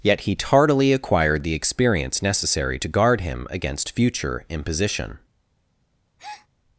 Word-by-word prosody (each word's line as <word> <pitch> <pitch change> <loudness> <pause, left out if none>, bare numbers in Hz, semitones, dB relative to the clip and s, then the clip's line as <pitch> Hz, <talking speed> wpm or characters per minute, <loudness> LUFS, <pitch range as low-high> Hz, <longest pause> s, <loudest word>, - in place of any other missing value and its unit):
Yet 100 -1 +2
he 100 - -2
tardily 135 +1 +4
acquired 80 - +1
the 80 - -3
experience 80 - 0
necessary 70 -10 0
to - - -5
guard 115 +5 +3
him 65 -7 -8
against 70 +2 -5
future 80 - -2
imposition. 85 +6 -4
90 Hz, 115 wpm, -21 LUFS, 75-120 Hz, -, tardily